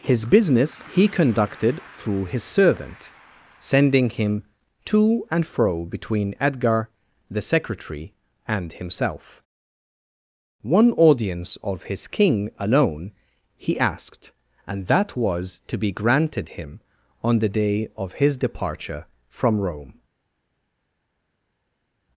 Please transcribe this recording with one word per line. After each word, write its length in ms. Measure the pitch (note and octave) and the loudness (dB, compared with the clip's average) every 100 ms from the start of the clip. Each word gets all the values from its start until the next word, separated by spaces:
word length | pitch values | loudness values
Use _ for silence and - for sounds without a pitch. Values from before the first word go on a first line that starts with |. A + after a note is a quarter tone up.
His 220 | - A#2+ | 2 0
business 580 | A2 G3+ F#3+ A#2+ D3 - - | 4 4 6 2 2 -4 -2
he 140 | F3+ G#3 | 2 2
conducted 720 | - C#3+ A2 G#2 - A2 D#3 - | 4 2 2 -2 0 -2 -2 -12
through 320 | - A2+ G2 | -10 -4 -4
his 180 | F#2 B2 | -2 -4
servant, 680 | - - F#3+ G#2 C2+ - - - _ _ _ _ | 0 4 4 2 -6 -14 -20 -20 _ _ _ _
sending 500 | - C#3 C#3+ C3 B2 | 0 4 4 4 2
him 340 | - G#2 G#2 - _ _ _ | 0 -2 -2 -6 _ _ _
to 420 | - G#3+ G#3+ A#3 - | 0 2 4 2 -2
and 160 | F3 | -4
fro 400 | E3 - G#2+ E2+ | -2 0 0 0
between 480 | E2+ F#2 - G#2+ G2+ - | -6 -10 -4 -2 -2 -2
Edgar, 500 | C#3 C3+ A#2+ A2+ A2 _ _ _ _ | -4 0 0 0 -4 _ _ _ _
the 120 | G#2 | -4
secretary, 760 | - D#3+ - F#2 - D2+ D#2 _ _ _ - | 0 -2 -2 -10 -8 -12 -12 _ _ _ -4
and 260 | G#2+ E2+ | -4 -4
himself. 680 | - F2+ - A#2 D2 - - _ _ _ _ _ _ _ _ _ _ _ _ | -10 -6 -2 -2 -6 -16 -20 _ _ _ _ _ _ _ _ _ _ _ _
One 280 | G#2+ F3+ A#3+ | 0 4 4
audience 680 | - D#3+ C3 G#2 F2 F2 - | 6 6 6 0 -4 -6 -6
of 200 | G#2+ F#2 | -6 -6
his 240 | - G2 - | -4 -4 -4
King 420 | - G3+ G#2+ G#2 - | 2 2 2 -2 -4
alone 540 | G2+ C3 A#2 D2+ F#2 _ _ _ _ _ | 0 2 2 -2 -10 _ _ _ _ _
he 220 | - - | -6 -2
asked, 520 | A#2 F2 - - - _ _ _ | -2 -2 -12 -14 -20 _ _ _
and 220 | - G2 F#2 | -10 -8 0
that 320 | D3 G3+ B2 | 0 0 -2
was 440 | A2 F2 F#2 - - | -2 -2 -4 -10 -8
to 100 | G#2 | -4
be 140 | G#2 | -4
granted 580 | F#2 G#2+ C3+ D#3+ - D#2 | 0 0 2 0 -4 -8
him 300 | - D2 D2+ _ _ _ _ | -12 -12 -14 _ _ _ _
on 180 | A#2 A#2 | 0 2
the 100 | G#2+ | 0
day 400 | G#2+ G#2 G#2 A2 - | 0 0 -2 -4 -8
of 160 | F#2+ | -10
his 240 | - D3 C3 | 0 0 0
departure 680 | B2 - F2 D2+ - D2 - _ _ | -4 -4 -6 -6 -10 -10 -12 _ _
from 320 | - A#2+ G#2+ | -2 0 0
Rome. 400 | F#2+ D2+ C#2 - _ _ _ _ _ _ _ _ _ _ _ _ _ _ _ _ _ _ _ _ _ _ | -2 -6 -14 -20 _ _ _ _ _ _ _ _ _ _ _ _ _ _ _ _ _ _ _ _ _ _